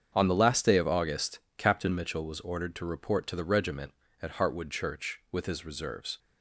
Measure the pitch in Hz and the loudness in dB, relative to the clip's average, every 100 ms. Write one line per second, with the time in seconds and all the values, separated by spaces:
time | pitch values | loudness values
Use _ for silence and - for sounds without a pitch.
0 | _ - 95 92 117 127 - 95 76 87 | _ 2 4 6 4 6 6 6 4 0
1 | 80 73 - - _ - 107 104 95 87 | 0 -2 -6 -8 _ 0 2 2 0 -2
2 | 85 - 78 78 87 87 87 - 85 80 | -2 -4 -6 -8 -6 -4 -4 -4 -6 -6
3 | - 101 - 87 82 104 87 69 69 _ | -2 -2 -2 -6 2 2 0 -6 -10 _
4 | _ _ 82 - 92 85 78 - 80 71 | _ _ -10 0 0 0 -8 -6 -6 -6
5 | - - _ 90 90 80 80 69 73 52 | -10 -10 _ -4 -4 -6 -8 -8 -8 -8
6 | - - _ _ | -10 -12 _ _